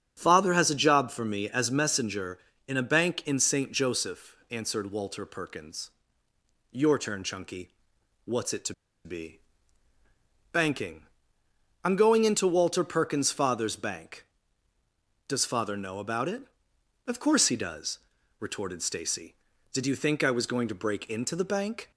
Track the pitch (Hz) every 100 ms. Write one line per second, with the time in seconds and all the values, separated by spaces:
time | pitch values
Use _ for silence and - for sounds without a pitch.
0 | _ - 165 180 190 175 165 139 151 143
1 | 127 - 110 101 104 123 113 135 151 -
2 | 113 101 92 90 _ _ - 135 123 156
3 | 175 170 - 139 - 143 135 - 131 117
4 | 98 87 - - _ 117 104 110 101 104
5 | 98 - 98 - 87 90 78 - - _
6 | _ _ _ _ _ _ _ 123 151 139
7 | - 98 92 95 90 92 87 _ _ _
8 | _ _ - 120 - 104 - 98 _ _
9 | 82 87 80 - _ _ _ _ _ _
10 | _ _ _ _ _ 170 160 135 95 80
11 | - _ _ _ _ _ _ _ 175 190
12 | 214 226 220 208 190 175 175 180 165 160
13 | 160 147 135 - 135 117 110 - 107 87
14 | 82 - _ _ _ _ _ _ _ _
15 | _ _ - 135 - 123 104 101 95 95
16 | 101 113 143 240 277 _ _ _ _ _
17 | - 240 294 302 - 113 92 78 - -
18 | _ _ _ _ 104 - 95 87 - 90
19 | 82 - 82 _ _ _ _ 135 131 131
20 | 151 151 143 120 117 123 117 98 110 101
21 | - 110 120 170 180 202 143 233 -